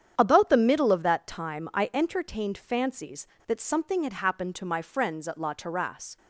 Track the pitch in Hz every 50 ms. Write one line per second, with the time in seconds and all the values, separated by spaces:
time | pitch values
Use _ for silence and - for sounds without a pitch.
0 | _ _ _ - 233 190 285 381 415 - 311 240 226 233 285 302 294 220 190 175
1 | 160 175 170 - _ - - - 165 160 151 151 165 170 - 196 208 - - 269
2 | 320 330 - 370 330 - - 220 214 202 196 - _ _ 247 240 254 262 254 -
3 | 156 143 143 147 - _ _ _ _ - 226 - - - 302 320 311 - 381 370
4 | 311 254 196 175 190 190 185 - 185 180 175 - 190 180 170 165 170 - - 269
5 | 247 185 160 156 151 165 156 151 160 151 147 - - 170 165 180 170 110 78 -
6 | - - - _ _